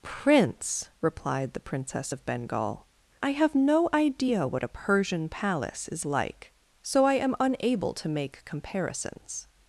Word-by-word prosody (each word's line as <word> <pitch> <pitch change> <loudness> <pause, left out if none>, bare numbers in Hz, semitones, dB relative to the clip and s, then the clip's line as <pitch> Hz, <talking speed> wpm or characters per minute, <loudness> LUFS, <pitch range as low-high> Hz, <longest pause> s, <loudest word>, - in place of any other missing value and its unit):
"Prince," 290 +1 +3
replied 135 -5 -2
the - - -7
Princess 135 0 -5
of 135 - -8
Bengal, 120 -1 -4 0.3
"I 275 0 +1
have 305 0 +3
no 300 +5 +5
idea 265 - +2
what 130 0 -3
a 120 - -4
Persian 185 - 0
palace 195 -4 -3
is 165 -4 -5
like, 145 -2 -3 0.3
so 270 -1 +4
I 275 - +5
am 265 -1 +2
unable 255 -2 +1
to 170 - -6
make 145 -3 -5
comparisons. 165 +3 -6
195 Hz, 145 wpm, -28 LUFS, -, 0.3 s, no